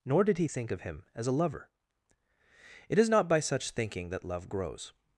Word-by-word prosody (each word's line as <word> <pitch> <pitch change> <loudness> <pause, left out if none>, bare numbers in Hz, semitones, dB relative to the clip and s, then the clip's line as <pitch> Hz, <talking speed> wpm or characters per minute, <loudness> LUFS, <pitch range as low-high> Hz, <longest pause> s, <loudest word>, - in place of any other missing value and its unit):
Nor 150 +10 +5
did 210 -1 +3
he 170 -3 +2
think 125 -5 -5
of 95 - -5
him 85 -4 -11
as 115 +2 -6
a - - +2
lover. 170 +6 -1 1.2
It - - -1
is 225 +1 +7
not 215 -5 +5
by 165 -2 +5
such 140 -4 -1
thinking 100 -6 -5
that 95 - -6
love 90 0 -7
grows. 95 -2 -6
130 Hz, 210 wpm, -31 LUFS, -, 1.2 s, is